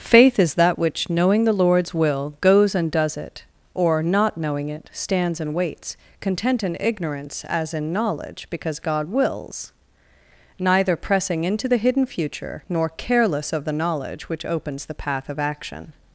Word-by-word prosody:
Faith 245 0 +8
is 170 -6 +4
that 170 0 +4
which, 165 +1 -1
knowing 185 +6 +3
the 220 - +4
Lord's 180 -2 +3
will, 150 -3 0
goes 200 +1 +6
and 165 -4 0
does 155 -1 +1
it; - - -11 0.3
or, 165 -3 +2
not 200 +6 +2
knowing 145 -3 -3
it, 150 +1 -9
stands 175 -3 -1
and 150 -2 -4
waits, 175 -1 -4 0.2
content 215 +5 -1
in 175 -3 -2
ignorance 160 -10 -3
as 165 -1 -2
in 155 +1 -3
knowledge, 215 +2 -4
because 160 -3 -5
God 155 -1 -2
wills; 265 +6 -2 0.9
neither 185 -1 +3
pressing 180 -2 0
into 210 +8 -1
the 250 -1 +3
hidden 255 +3 +2
future, 160 -10 -6
nor 165 -3 0
careless 165 -5 0
of 155 -3 -2
the 155 - -3
knowledge 155 -2 -3
which 165 -1 -5
opens 150 -4 -5
the 155 - -10
path 135 -1 -4
of 145 - -6
action. 150 +2 -5
170 Hz, 165 wpm, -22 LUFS, 155-195 Hz, 0.9 s, Faith